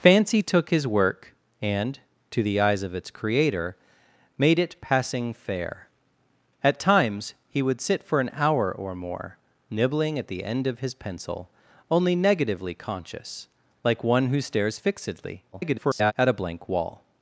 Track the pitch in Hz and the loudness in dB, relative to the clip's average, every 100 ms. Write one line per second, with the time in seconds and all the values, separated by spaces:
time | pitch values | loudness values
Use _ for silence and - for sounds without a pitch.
0 | 180 196 208 214 - 180 156 165 139 104 | 8 8 4 0 2 0 2 -2 0 2
1 | 95 - - _ _ _ 107 101 117 135 | 2 0 -16 _ _ _ -4 -2 -2 -6
2 | _ _ _ - 104 101 104 101 95 90 | _ _ _ -2 0 4 4 2 -2 -6
3 | - - 110 123 156 95 85 - _ _ | -10 -8 -2 2 2 0 -4 -8 _ _
4 | _ _ _ - 147 165 175 - - 131 | _ _ _ 0 2 2 0 -6 0 0
5 | 120 127 120 113 - 95 85 - - _ | 0 -4 -4 -6 -6 -6 -6 -10 -18 _
6 | _ _ _ _ _ _ 139 147 185 196 | _ _ _ _ _ _ 0 2 2 4
7 | 120 101 - - _ 139 131 127 - 196 | 2 -2 -10 -16 _ -2 0 -2 -2 -2
8 | - 147 123 147 151 147 98 - 95 90 | 0 -2 -2 0 0 2 0 -2 -8 -8
9 | 90 90 95 - _ _ _ 104 127 151 | -8 -8 -10 -14 _ _ _ -2 0 0
10 | 156 151 - 92 98 123 131 123 131 - | -2 -4 -6 -6 -4 -2 -2 -4 -8 -6
11 | 104 87 - 87 90 _ _ - _ 170 | -10 -8 -8 -10 -10 _ _ -20 _ 2
12 | 180 175 190 190 123 92 92 85 - 95 | 2 2 2 2 0 -2 -6 -8 -6 -8
13 | - - - - - _ _ _ 120 113 | -8 -14 -14 -16 -18 _ _ _ 0 0
14 | 117 123 131 139 - 107 104 - 196 196 | 2 2 2 -2 -2 -2 -2 -2 -6 -4
15 | - 90 90 92 _ 95 165 120 143 - | -10 -10 -12 -14 _ -10 -6 -2 -2 0
16 | 104 - 127 104 90 82 - 90 82 - | 0 2 0 2 -4 -6 -4 -4 -4 -10
17 | _ _ | _ _